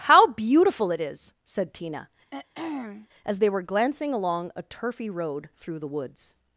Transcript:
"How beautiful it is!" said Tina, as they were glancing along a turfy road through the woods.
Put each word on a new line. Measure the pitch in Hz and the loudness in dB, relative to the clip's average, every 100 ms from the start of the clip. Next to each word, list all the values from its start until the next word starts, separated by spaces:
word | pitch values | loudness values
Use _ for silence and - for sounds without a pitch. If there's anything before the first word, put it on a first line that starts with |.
"How | - 330 | 10 8
beautiful | 440 220 220 294 392 - 196 | 8 2 4 6 4 2 -2
it | 165 | -2
is!" | 151 143 - _ | -6 -6 -10 _
said | - - 185 | -8 -6 -6
Tina, | - 170 147 - _ _ 277 - - 330 285 226 208 214 _ | -6 -10 -10 -14 _ _ -16 -14 -10 -8 -8 -10 -14 -20 _
as | - 196 | -6 2
they | 208 | 2
were | 196 | 2
glancing | 180 196 247 285 294 | -2 0 0 -2 -4
along | 247 180 170 175 | -2 0 -2 -4
a | - | -12
turfy | - - 233 247 220 | -14 -8 -8 -6 -8
road | 175 165 143 151 | -6 -4 -6 -10
through | _ - 160 | _ -10 -8
the | 147 | -6
woods. | 147 127 - - - _ | -6 -8 -12 -16 -16 _